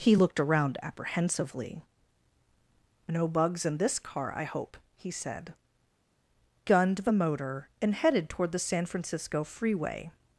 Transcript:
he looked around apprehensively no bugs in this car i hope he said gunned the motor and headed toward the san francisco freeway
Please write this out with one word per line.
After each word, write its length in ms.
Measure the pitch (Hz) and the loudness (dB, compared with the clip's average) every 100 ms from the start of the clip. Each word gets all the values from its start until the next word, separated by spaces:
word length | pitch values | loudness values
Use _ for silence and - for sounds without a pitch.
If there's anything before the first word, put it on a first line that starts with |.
he 140 | - | 8
looked 260 | 208 180 - | 8 6 4
around 380 | 147 156 143 123 | 2 4 2 -2
apprehensively 1000 | - - - - 170 - 160 - 113 165 - _ _ _ _ _ _ _ _ _ _ _ - | -10 -10 -6 -2 0 0 -4 -6 -8 -10 -16 _ _ _ _ _ _ _ _ _ _ _ -4
no 220 | 165 165 | 0 2
bugs 380 | 160 165 175 165 | 2 2 2 -2
in 100 | 151 | 2
this 240 | 220 - | 0 0
car 320 | - 147 135 | -6 -6 -6
i 120 | - | -6
hope 340 | - 139 - - _ _ | -6 -6 -8 -14 _ _
he 140 | 180 | -12
said 420 | - - - 170 - _ _ _ _ _ _ _ _ _ _ - | -8 -8 -10 -12 -20 _ _ _ _ _ _ _ _ _ _ 4
gunned 300 | 190 185 190 | 4 4 0
the 160 | 214 | 0
motor 560 | 208 165 143 135 135 - _ | 2 2 -2 -6 -8 -12 _
and 140 | 208 | -2
headed 340 | 202 320 262 156 | 2 2 2 -2
toward 220 | - 175 | -4 -2
the 80 | 180 | -2
san 280 | - 175 175 | -2 -2 -2
francisco 580 | 185 - 160 - 151 | -6 -6 -8 -4 -4
freeway 680 | 151 - 226 196 151 52 160 _ _ | -4 -2 -2 0 -2 -6 -12 _ _